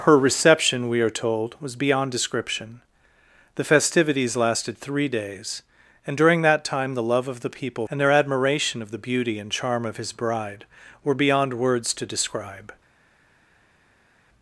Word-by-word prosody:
"Her 155 -2 +9
reception," 130 -2 +4
we 120 0 0
are 110 -2 +1
told, 115 +3 -4
"was 140 -4 -9
beyond 135 0 0
description. 120 -1 -4 0.7
The - - -4
festivities 140 -8 +3
lasted 115 0 -1
three 145 +2 -2
days, 100 -7 -6 0.5
and 145 -1 -5
during 165 +2 +5
that 155 -1 +4
time 135 -3 -3
the 120 -2 -3
love 125 +3 0
of 125 -3 -9
the - - -6
people 120 -4 -7
and 145 -1 -6
their 140 0 +5
admiration 140 -2 +2
of 110 -1 -13
the 115 - -9
beauty 120 -1 -3
and 105 +1 -12
charm 120 +2 -2
of 110 - -7
his 115 -3 -7
bride, 110 -3 -6 0.4
were 140 -1 +1
beyond 140 -1 +2
words 120 -1 0
to - - -8
describe." - - -5
125 Hz, 160 wpm, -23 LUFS, 115-140 Hz, 0.7 s, Her